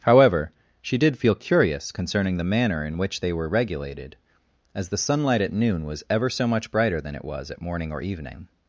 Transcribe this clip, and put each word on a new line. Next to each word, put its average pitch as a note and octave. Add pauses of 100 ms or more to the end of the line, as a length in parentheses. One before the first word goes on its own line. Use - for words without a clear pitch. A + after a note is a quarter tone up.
However, A#2 (300)
she -
did C#3
feel G#2+
curious G2
concerning F#2+
the E2+
manner F#2+
in D#2
which G2
they F2+
were D#2+
regulated, C#2+ (580)
as F#2+
the G#2
sunlight C#3+
at F#2+
noon G2+
was D2+
ever A2+
so B2
much A2+
brighter G#2+
than C#2+
it -
was C#2+
at -
morning E2+
or C#2+
evening. E2+ (200)